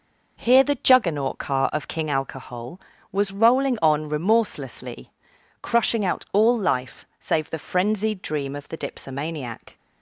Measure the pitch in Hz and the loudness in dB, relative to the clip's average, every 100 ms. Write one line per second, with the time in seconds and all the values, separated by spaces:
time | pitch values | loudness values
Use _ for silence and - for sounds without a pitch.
0 | _ _ _ _ 226 262 269 285 - 254 | _ _ _ _ 4 4 4 0 4 4
1 | 190 151 135 - - 135 135 151 - 160 | 4 -2 -4 -4 -2 0 2 0 -4 -6
2 | 156 139 139 135 - 120 120 180 - _ | -2 -2 -2 -10 -10 -10 -8 -12 -20 _
3 | _ 196 202 196 226 262 269 247 160 151 | _ -2 -2 4 4 4 0 2 2 2
4 | 151 151 180 226 220 - 131 - 127 120 | -2 -2 2 2 2 -6 -8 -8 -10 -10
5 | 127 _ _ _ _ _ - 233 - 226 | -14 _ _ _ _ _ 0 0 2 0
6 | 196 - - 208 220 240 180 127 - - | 0 -2 0 2 4 4 2 0 -4 -18
7 | - _ - 160 151 156 - 180 202 214 | -20 _ -2 0 0 -8 -2 0 2 2
8 | 214 196 - 151 139 143 - 160 139 - | 0 -2 -4 -2 -2 -6 -8 -6 -6 -6
9 | - 131 160 160 123 113 - _ _ _ | -6 -4 -4 -4 -6 -10 -14 _ _ _